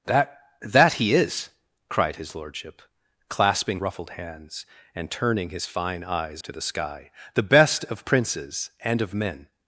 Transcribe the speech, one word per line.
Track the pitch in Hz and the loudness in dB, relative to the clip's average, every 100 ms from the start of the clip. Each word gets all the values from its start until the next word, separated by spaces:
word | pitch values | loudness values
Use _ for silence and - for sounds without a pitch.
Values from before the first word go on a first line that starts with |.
"That, | - 127 139 - _ _ | 2 2 2 -6 _ _
that | 110 117 165 | 4 6 6
he | - 107 | 6 4
is!" | 147 - - - _ _ _ _ | 4 2 -4 -12 _ _ _ _
cried | - 78 | 0 0
his | 76 80 | -2 -10
lordship, | 82 76 - 80 - _ _ _ _ _ | -10 -10 -12 -14 -18 _ _ _ _ _
clasping | - 101 98 - 95 | 2 2 2 -2 -4
ruffled | 95 - 85 | -4 -6 -12
hands, | - 85 78 78 - - - _ | -10 -12 -12 -14 -16 -16 -20 _
and | - 82 | -10 -8
turning | - 120 110 87 | -2 0 0 -2
his | 87 - | -8 -6
fine | 90 90 87 | -4 -4 -6
eyes | 90 85 80 78 | -4 -4 -4 -10
to | - | -12
the | 69 | -10
sky, | - - 78 73 - - - | -8 -6 -6 -8 -18 -20 -4
"the | - | -4
best | 101 143 156 - | 6 6 6 2
of | - 113 | -6 -10
princes | - 131 113 82 69 - - _ | 0 2 2 -6 -8 -10 -12 _
and | 117 117 | -4 -2
of | 104 | -2
men." | 101 104 71 71 _ | -2 -4 -6 -18 _